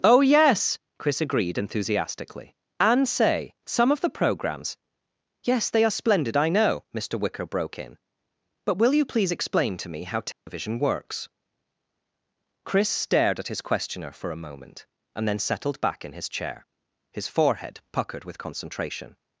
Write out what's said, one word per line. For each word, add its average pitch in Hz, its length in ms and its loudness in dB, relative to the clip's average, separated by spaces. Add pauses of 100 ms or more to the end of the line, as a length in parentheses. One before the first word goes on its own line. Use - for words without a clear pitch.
"Oh 247 180 8
yes!" 285 580 4 (180)
Chris - 240 0
agreed 113 360 0
enthusiastically, 101 960 -4 (240)
"And 240 280 4
say! 101 460 0 (120)
Some 247 260 2
of 294 100 0
the 330 80 0
programs" 90 680 -2 (680)
"Yes, 240 260 0
they 220 140 2
are 220 160 0
splendid, 160 360 2
I 151 140 2
know," 170 420 0
Mister 113 280 -4
Wicker 98 260 -2
broke 85 320 -2
in. 60 220 -12 (680)
"But 196 140 0
will 247 160 4
you 302 100 4
please 202 260 0
explain 127 460 0
to - 120 -10
me 78 160 -6
how 110 160 -4
television - 580 -8
works?" - 500 -2 (1300)
Chris 202 260 2
stared 113 500 2
at 95 80 -8
his 110 140 -6
questioner 87 500 -4
for 87 200 -6
a 80 140 -6
moment 71 420 -14 (280)
and 110 120 -2
then 104 120 0
settled 135 420 -4
back 92 220 -2
in 73 100 -10
his 85 160 -10
chair, 65 360 -8 (460)
his - 160 -8
forehead - 540 0 (100)
puckered - 340 -6
with 87 140 -10
concentration. - 800 -8 (220)